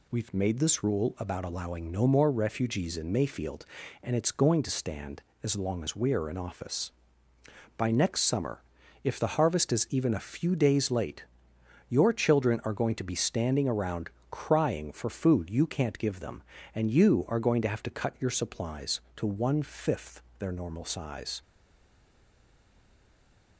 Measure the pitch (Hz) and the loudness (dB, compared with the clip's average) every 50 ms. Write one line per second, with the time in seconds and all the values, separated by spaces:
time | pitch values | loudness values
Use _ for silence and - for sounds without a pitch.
0 | _ _ - 117 110 - - 95 98 107 113 123 151 160 - - - 104 104 98 | _ _ -4 -4 -4 -2 -2 2 2 2 2 2 2 2 2 2 0 0 0 2
1 | 107 123 - - - 98 95 92 90 87 87 90 90 87 87 85 82 82 85 95 | 0 -2 -2 -4 -6 -4 -4 -4 -4 -4 -6 -6 -6 -6 -6 -6 -6 -4 0 2
2 | 120 131 135 135 151 151 135 113 107 104 - - 127 113 - 104 87 82 82 80 | 4 6 6 6 4 4 2 2 0 -2 0 -2 -4 -2 -2 -2 -4 -4 -4 -6
3 | 80 82 98 123 143 139 - - 78 76 67 69 - - - - - - - - | -2 0 2 2 2 0 -2 -6 -6 -6 -6 -10 -14 -18 -18 -18 -18 -18 -18 -12
4 | - 123 123 120 - - - - 139 151 170 160 131 - - - - 87 78 73 | -6 -2 -2 0 -2 -2 2 4 4 4 6 4 0 -2 -6 -6 -6 -6 -8 -8
5 | 71 71 71 - _ _ _ _ - 107 92 101 95 92 95 87 78 80 - 98 | -8 -10 -12 -14 _ _ _ _ -6 -4 -4 -2 -2 -2 -4 -4 -6 -8 -4 -2
6 | 120 135 135 92 78 78 82 92 90 87 - - - - - - - - _ _ | 0 0 2 0 0 -2 -4 -4 -6 -6 -8 -10 -10 -8 -8 -8 -8 -10 _ _
7 | _ _ _ _ _ _ _ _ _ - - - - - _ - 117 113 113 117 | _ _ _ _ _ _ _ _ _ -20 -20 -20 -20 -20 _ -2 0 2 4 2
8 | 165 - - - - - - 104 82 64 53 - _ _ _ _ - - - - | 2 2 0 -2 0 0 0 -2 -4 -6 -8 -10 _ _ _ _ -20 -20 -20 -4
9 | - 135 - - 120 107 - - 156 165 170 170 - - 123 110 - - 135 131 | -4 -4 -2 0 -2 -2 2 2 2 4 4 0 0 2 0 0 0 -2 -2 -2
10 | 127 123 110 95 - - - - - 175 185 156 151 143 139 143 135 - 127 117 | 0 0 -2 -2 -4 -10 -8 -4 -2 -2 2 4 4 6 6 4 2 0 0 0
11 | 101 76 - - - _ _ _ _ _ _ _ _ - - - - _ 120 131 | -2 -2 -6 -14 -20 _ _ _ _ _ _ _ _ -20 -20 -20 -8 _ 4 4
12 | 139 143 - - - - 151 143 120 123 117 113 - 113 104 104 117 113 107 - | 4 4 4 2 4 4 4 6 6 2 2 2 0 -4 -2 0 0 0 0 -2
13 | 104 92 92 - - - - 117 117 127 131 143 139 131 117 104 95 90 87 85 | -4 -6 -4 -2 -2 -2 0 0 0 2 2 2 2 2 0 0 0 -2 -2 -4
14 | 85 - - - _ _ - - - - 156 156 160 135 92 76 76 76 - - | -6 -8 -14 -20 _ _ -14 -14 2 4 4 4 4 2 -2 -4 -6 -8 -8 -6
15 | - 117 - - - 165 156 101 82 85 104 127 160 160 - - 131 113 - - | -6 -6 -6 2 4 6 6 6 2 0 2 2 2 2 2 0 0 0 0 -2
16 | - 107 98 90 - 67 62 - - - - - - - - 110 110 110 113 151 | -2 -2 -2 -4 -10 -10 -10 -12 -16 -20 -20 -20 -20 -10 -4 -2 -2 2 6 6
17 | 202 214 147 90 - - 113 117 113 123 120 120 107 104 104 - - - - - | 8 8 6 4 2 0 -2 0 2 2 2 2 2 0 -2 -2 -6 -8 -6 -4
18 | - 131 - - 131 127 - - 117 - - - 92 80 76 76 69 - - - | -4 -4 -4 -2 -4 -2 -2 -2 -4 -4 -4 -8 -8 -8 -6 -8 -6 -6 -6 -6
19 | _ _ _ - - 107 98 98 117 127 143 151 143 - - - - - 123 - | _ _ _ -4 -4 -4 -2 0 0 0 0 0 -2 -4 -10 -4 -2 -2 -2 -2
20 | - - - - - - - - 101 95 90 90 87 82 82 80 80 - - 92 | -4 -18 -20 -20 -20 -20 -10 -8 -6 -6 -4 -6 -6 -6 -8 -8 -8 -8 -8 -8
21 | 80 76 71 67 - - - - _ _ _ _ _ _ _ _ _ _ _ _ | -8 -10 -10 -10 -10 -10 -10 -10 _ _ _ _ _ _ _ _ _ _ _ _
22 | _ _ _ _ _ _ _ _ _ _ _ _ _ _ _ _ _ _ _ _ | _ _ _ _ _ _ _ _ _ _ _ _ _ _ _ _ _ _ _ _
23 | _ _ _ _ _ _ _ _ _ _ _ | _ _ _ _ _ _ _ _ _ _ _